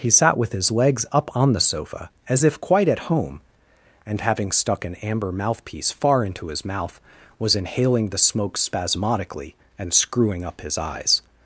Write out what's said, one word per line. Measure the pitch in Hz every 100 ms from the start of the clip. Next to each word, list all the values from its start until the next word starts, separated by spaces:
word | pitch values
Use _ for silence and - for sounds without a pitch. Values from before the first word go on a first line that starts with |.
He | 120
sat | - 156
with | - 113
his | 98 92
legs | 113 135 123 -
up | 143 - 120
on | 139
the | 101
sofa | - 80 76 - - _ -
as | 131
if | 151 -
quite | - 185 180
at | 117 -
home | 160 73 71 _ _ _ _ _ _
and, | - 107
having | 113 110 98
stuck | - - 101
an | 87
amber | 90 107 110 98
mouthpiece | 92 104 117 - 78 -
far | - 143 135
into | 101 87 85
his | 73
mouth, | 98 98 85 - _ - - _
was | 110
inhaling | 104 92 - 127 123 107
the | 92
smoke | - 113 101 -
spasmodically | - 98 87 85 104 110 90 76 73 _ _ -
and | 90
screwing | - - 120 110 90
up | 87 -
his | 78
eyes. | 85 78 - - - _ _